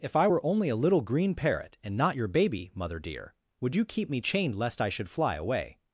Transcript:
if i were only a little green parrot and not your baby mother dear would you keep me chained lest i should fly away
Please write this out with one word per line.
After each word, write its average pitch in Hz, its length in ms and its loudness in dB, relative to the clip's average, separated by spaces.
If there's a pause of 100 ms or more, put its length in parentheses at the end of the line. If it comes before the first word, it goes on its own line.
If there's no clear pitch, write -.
if 123 140 -8
i 165 120 6
were 185 220 4
only 196 220 2
a 113 80 2
little 160 240 4
green 156 340 0
parrot - 480 -2
and 101 140 -4
not 143 200 2
your 117 140 -2
baby 101 460 0
mother 85 240 -4
dear 73 360 -10 (280)
would 127 120 -2
you 220 120 2
keep - 240 -4
me 131 100 -2
chained 151 380 -2
lest 113 240 -2
i 110 80 2
should 92 200 -4
fly 123 280 0
away 80 420 -4 (140)